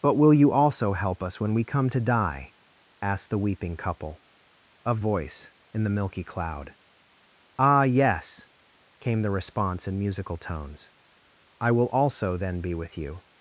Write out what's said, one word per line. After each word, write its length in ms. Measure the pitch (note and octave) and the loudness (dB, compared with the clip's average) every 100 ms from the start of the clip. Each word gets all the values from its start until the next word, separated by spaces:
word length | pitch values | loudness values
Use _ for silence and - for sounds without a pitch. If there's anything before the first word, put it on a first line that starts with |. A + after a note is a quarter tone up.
"But 140 | C#3+ | 2
will 180 | A#2+ D3+ | 6 8
you 180 | D3+ C#3+ | 8 6
also 420 | C3+ D3 - G#2+ | 6 2 2 -2
help 280 | F#2 G2+ F#2 | 0 -2 -2
us 180 | F2+ - | -6 -4
when 140 | G#2+ | -2
we 100 | A2 | 0
come 260 | A2+ C#3+ C3 | 0 0 0
to 100 | C3 | 0
die?" 540 | A#2 A#2+ F#2 C#2 C2+ _ _ _ _ _ | 0 0 0 -4 -14 _ _ _ _ _
asked 260 | G2+ G2 - | -4 -4 -2
the 80 | G#2+ | -2
weeping 400 | G2+ F#2+ F2 E2+ | 0 -2 -6 -6
couple 460 | F#2+ E2+ D#2 D#2+ _ _ _ _ _ _ | -6 -6 -10 -12 _ _ _ _ _ _
of 160 | A#2 A2+ | -4 -2
voice 540 | G#2+ G2 D2 - - _ _ | 0 -2 -4 -10 -14 _ _
in 120 | A2 | -4
the 60 | G#2+ | 0
milky 340 | G#2 G2 - | 0 -2 -6
cloud. 500 | F2 - E2 D2 C#2+ _ _ _ _ _ _ _ _ - | -10 -8 -8 -8 -14 _ _ _ _ _ _ _ _ 2
"Ah, 240 | C3+ C#3+ | 4 6
yes," 640 | C3+ B2+ C3+ E2+ - - - _ _ _ _ _ | 4 4 4 2 -4 -12 -16 _ _ _ _ _
came 240 | B2 A2+ | -2 0
the 80 | G#2+ | 0
response 560 | G2 - - G2 F2+ - | -2 -4 -2 -2 -2 -6
in 140 | F#2+ | -4
musical 360 | G2+ F#2+ F#2 E2+ | -2 -4 -8 -8
tones, 540 | - D#2+ D2 D2+ - _ _ _ _ _ _ _ | -6 -8 -8 -14 -18 _ _ _ _ _ _ _
"I 100 | A#2 | 0
will 200 | A#2+ A#2+ | 2 2
also 480 | C3 C#3+ - G2 F2+ | 2 0 0 -2 -2
then 220 | F#2+ F2+ | -4 -4
be 140 | F2 | -4
with 240 | E2 D#2+ - | -6 -8 -8
you. 240 | C#2+ F2 _ _ | -10 -10 _ _